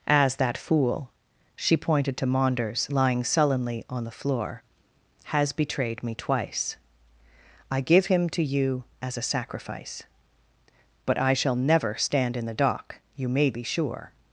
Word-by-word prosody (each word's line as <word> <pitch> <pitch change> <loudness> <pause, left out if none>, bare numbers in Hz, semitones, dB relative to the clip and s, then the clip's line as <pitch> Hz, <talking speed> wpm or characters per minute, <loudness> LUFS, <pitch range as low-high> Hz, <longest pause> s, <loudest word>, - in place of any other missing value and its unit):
As 140 -3 +5
that 130 -4 +1
fool," 140 -4 0 0.5
she 165 - +3
pointed 140 -4 0
to - - -1
Maunders 125 -3 +1
lying 130 -3 +2
sullenly 125 -5 +1
on 125 -2 -4
the 115 - -8
floor, 125 -2 -4 0.6
"has 145 -1 +1
betrayed 130 -6 -2
me 115 -1 -4
twice - - -2 0.9
I 135 0 +1
give 175 +7 +6
him 175 -3 +3
to 170 - 0
you 135 -3 0 0.2
as 125 -1 -4
a 120 - -5
sacrifice. 130 -2 -5 1.0
But - - +1
I 130 0 +4
shall 130 -1 +2
never 130 -4 +3
stand 125 -3 +1
in 115 -1 -4
the 115 - -6
dock, - - -1
you 130 -2 -4
may 140 +2 +3
be 120 +1 -8
sure." 145 0 -3
130 Hz, 150 wpm, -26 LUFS, 120-145 Hz, 1.0 s, give